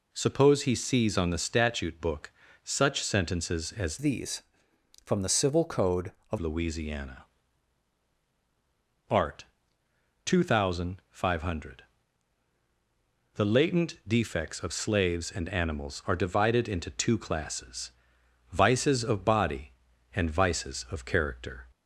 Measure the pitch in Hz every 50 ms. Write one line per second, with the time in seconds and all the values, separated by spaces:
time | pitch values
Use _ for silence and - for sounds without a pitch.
0 | _ _ _ - - 113 - - 139 143 143 139 - 135 117 - - - - 123
1 | 113 107 92 98 90 87 87 80 - - - 120 117 120 - - - 82 76 -
2 | - 85 76 73 - - _ _ - - - _ _ - - - 139 143 143 -
3 | - - - 101 87 - 92 87 85 - 90 82 82 - - 98 92 80 - -
4 | 139 151 123 - - - - - _ _ _ _ _ _ _ _ _ _ - -
5 | _ - 117 101 95 92 - - - 139 139 165 160 165 - - 104 92 90 90
6 | 90 98 - _ _ _ - 107 82 80 78 82 85 82 73 82 78 76 76 71
7 | 69 67 65 - - _ _ _ _ _ _ _ _ _ _ _ _ _ _ _
8 | _ _ _ _ _ _ _ _ _ _ _ _ _ _ _ _ _ _ _ _
9 | _ _ 123 101 85 71 - - - _ _ _ _ _ _ _ _ _ _ _
10 | _ _ _ _ _ - 190 180 175 - 120 110 98 92 87 87 87 90 95 -
11 | _ _ _ - - 92 87 80 76 87 85 78 71 69 - - - _ _ _
12 | _ _ _ _ _ _ _ _ _ _ _ _ _ _ _ _ _ _ _ _
13 | _ _ _ _ _ _ _ - 107 101 110 127 156 185 190 170 170 156 - -
14 | _ 98 113 120 110 - - 82 78 76 - - - 87 - - - - 107 104
15 | 95 87 85 85 82 - - 95 82 90 101 90 85 78 76 71 71 71 - -
16 | - - 95 87 101 90 90 104 104 113 117 120 117 113 104 85 - 98 - -
17 | - - 117 110 - - - 78 76 - - - - - - - - - _ _
18 | _ _ _ _ _ _ _ _ _ _ - 92 98 113 127 120 - 151 139 120
19 | 117 - 117 98 92 113 110 107 95 80 71 69 71 - - _ _ _ _ _
20 | _ _ - - 87 80 78 87 95 90 82 - - 67 67 - - - - 80
21 | - - - 90 76 71 67 - - - 62 64 - - _ _ _